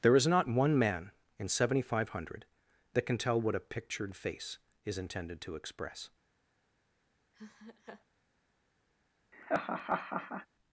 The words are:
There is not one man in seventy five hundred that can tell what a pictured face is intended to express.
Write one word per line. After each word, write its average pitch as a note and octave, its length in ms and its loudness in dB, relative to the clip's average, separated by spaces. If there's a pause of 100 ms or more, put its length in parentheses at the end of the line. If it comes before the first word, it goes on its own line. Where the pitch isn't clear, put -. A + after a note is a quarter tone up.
There A#2+ 140 8
is C3 120 6
not F3+ 200 4
one C3 300 4
man G2 340 2 (280)
in F#2+ 100 -6
seventy B2+ 320 2
five A2+ 300 -2
hundred - 340 -8 (480)
that - 140 2
can A#2+ 100 0
tell A#2 240 0
what A2 140 0
a F#2+ 60 -2
pictured - 540 -8
face - 440 -8 (260)
is F#2+ 120 -4
intended F2 460 -8
to E2+ 120 -8
express. - 540 -10 (4000)